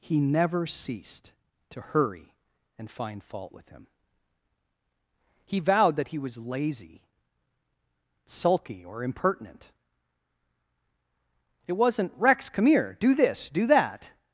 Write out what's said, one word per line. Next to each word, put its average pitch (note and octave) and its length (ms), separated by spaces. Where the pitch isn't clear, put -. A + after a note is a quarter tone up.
He D#3 180
never E3 460
ceased - 680
to - 140
hurry G2+ 520
and A2 120
find G#2+ 320
fault - 300
with - 160
him. - 180
He G3 160
vowed F#3 380
that C#3+ 100
he D#3+ 100
was B2+ 200
lazy, A#2 640
sulky, E3 580
or G#2+ 200
impertinent. C3 680
It F3 60
wasn't A3 420
"Rex, B3+ 320
come G3+ 180
here! C3+ 320
Do C4 160
this! A#3+ 360
Do F#3 160
that!" G#3+ 460